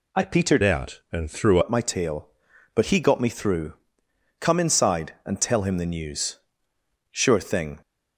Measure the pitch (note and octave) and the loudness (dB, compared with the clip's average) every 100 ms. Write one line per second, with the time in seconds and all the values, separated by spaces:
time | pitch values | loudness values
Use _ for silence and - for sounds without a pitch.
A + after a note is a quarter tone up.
0 | _ - F#3 E3+ - C#3+ G2+ D2 B1 - | _ -4 0 0 2 4 4 0 -4 -14
1 | _ F2 D#2 - A2 F2+ - A#2+ - F#2 | _ -6 -6 0 4 4 4 -2 -4 -4
2 | E2 D2+ - _ _ _ _ - G#2 F#3+ | -4 -6 -12 _ _ _ _ -2 2 2
3 | C#3+ A#2+ A#2+ - G#2+ F2 D#2+ - _ _ | 2 2 -2 -2 -2 -2 -4 -14 _ _
4 | _ _ _ _ - E3+ E3 - A2 E2+ | _ _ _ _ 0 2 2 2 2 0
5 | D#2+ - - G2 - A#2 G2 F#2 E2+ E2 | -4 -12 -10 -6 0 0 0 -2 -2 -6
6 | D#2 D2 - - _ _ _ _ _ _ | -8 -8 -8 -10 _ _ _ _ _ _
7 | _ - - G#2 - F#2+ D#2 D2 _ _ | _ -2 2 2 2 -4 -4 -10 _ _
8 | _ | _